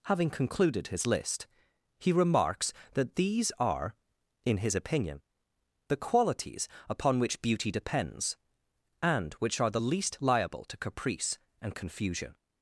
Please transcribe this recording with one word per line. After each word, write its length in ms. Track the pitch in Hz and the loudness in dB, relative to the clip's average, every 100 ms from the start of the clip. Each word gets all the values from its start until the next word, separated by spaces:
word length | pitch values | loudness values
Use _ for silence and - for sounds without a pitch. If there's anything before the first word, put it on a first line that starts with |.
Having 260 | - 190 165 | 0 2 2
concluded 560 | - 127 - 175 107 - | 0 -2 4 2 2 -4
his 180 | 90 | -2
list, 420 | 120 110 - - - _ _ _ _ _ | 0 0 -2 -8 -10 _ _ _ _ _
he 120 | 185 | 2
remarks 640 | 175 175 151 78 95 - - - | 4 6 4 2 0 -6 -6 -6
that 220 | - 127 | -2 0
these 360 | - 185 220 220 - | 0 0 0 -2 0
are 360 | 120 69 98 - _ _ _ _ | 0 0 -4 -8 _ _ _ _
in 140 | - 104 | 0 0
his 180 | 107 | 2
opinion 460 | 90 - 156 87 71 _ _ _ _ _ _ _ | -2 0 -2 -2 -6 _ _ _ _ _ _ _
the 100 | 139 | -4
qualities 720 | - 240 220 - - - - - - | 2 2 4 0 -6 -8 -10 -10 -8
upon 300 | 131 143 127 | 0 2 4
which 220 | 117 - | 2 0
beauty 300 | 117 110 107 | 0 2 0
depends 680 | 101 - 147 80 - - - _ _ _ _ _ _ | -2 -2 -2 -2 -6 -8 -8 _ _ _ _ _ _
and 320 | 170 143 78 | 0 0 -2
which 260 | - 113 - | -2 -2 0
are 100 | 113 | 0
the 120 | 113 | 2
least 380 | 117 180 - - | 0 0 -2 -2
liable 440 | 135 120 87 - - | 2 2 0 -6 -12
to 120 | - | -10
caprice 600 | - - 135 92 - - _ _ | -10 -4 -4 -4 -6 -8 _ _
and 140 | 107 | -8
confusion. 600 | - 90 - 98 85 64 - _ _ | -6 -10 -4 -4 -4 -8 -14 _ _